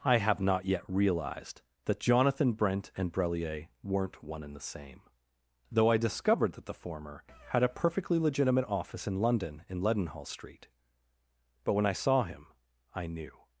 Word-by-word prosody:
I 125 -3 +6
have 105 -2 +2
not 95 -1 +2
yet 95 -2 0
realized 95 -9 -1 0.2
that - - 0
'Jonathan 130 +1 +4
Brent' 100 -2 -1
and 95 -2 -2
Brellier 85 -3 -2
weren't 95 -1 -3
one 75 0 -8
and 75 0 -11
the - - -12
same, 70 -1 -10 0.7
though 110 0 +5
I 115 - +6
discovered 115 -3 +2
that - - -16
the - - -7
former 75 -4 -10 0.3
had 120 - +2
a 125 - +5
perfectly 170 +5 0
legitimate 135 -5 +3
office 100 -5 -4
in 95 -2 -2
London 95 -9 0
in 90 -1 -5
Leadenhall 100 -6 -1
Street. - - -12 0.9
But - - +1
when 105 +1 +3
I 100 - +3
saw 135 +6 +3
him 85 -6 -11 0.5
I 90 - -4
knew. 80 -1 -10
95 Hz, 170 wpm, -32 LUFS, 85-120 Hz, 0.9 s, I